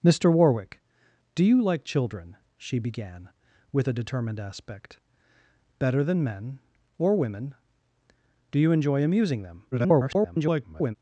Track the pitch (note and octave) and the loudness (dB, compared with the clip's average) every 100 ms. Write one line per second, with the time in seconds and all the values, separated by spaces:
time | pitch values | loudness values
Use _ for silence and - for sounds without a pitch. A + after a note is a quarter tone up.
0 | E3+ D#3+ F3 E3 E3 A2+ F#2 - _ _ | 6 6 4 6 4 4 -6 -20 _ _
1 | _ _ _ - F#3+ B3+ G#3 E3+ - C#3+ | _ _ _ 0 4 4 2 -2 -2 -2
2 | A#2+ G2 E2+ F#2 _ _ - B2 A#2 A2+ | -2 -6 -16 -20 _ _ -6 -6 -4 -8
3 | G2 F2+ F2+ _ _ _ _ C#3 C3+ A#2+ | -12 -16 -20 _ _ _ _ -2 -2 -4
4 | A#2 C3 A2+ G#2+ G2+ - - G2 - - | -6 -6 -6 -6 -10 -14 -16 -18 -20 -20
5 | _ _ _ _ _ _ _ _ C3 C3 | _ _ _ _ _ _ _ _ 0 0
6 | C#3+ F3+ C3+ G2 A#2 C3+ _ _ _ - | 0 0 -2 -4 -12 -14 _ _ _ -4
7 | F3 G#3 B2 G2+ C#3 - _ _ _ _ | 0 0 -2 -4 -10 -14 _ _ _ _
8 | _ _ _ _ _ C#3+ D#3 E3 C#3+ C#3 | _ _ _ _ _ 2 4 4 2 2
9 | D3 G3+ G#3 A#2+ F#2 F2 _ B2+ F3+ D#3 | 2 2 0 -2 -6 -16 _ -2 4 4
10 | C3 F#3+ G#3+ E3 D#3 D#3+ A#2 D#2 C3 G#2 | 2 0 0 0 0 -2 -4 -4 -4 -2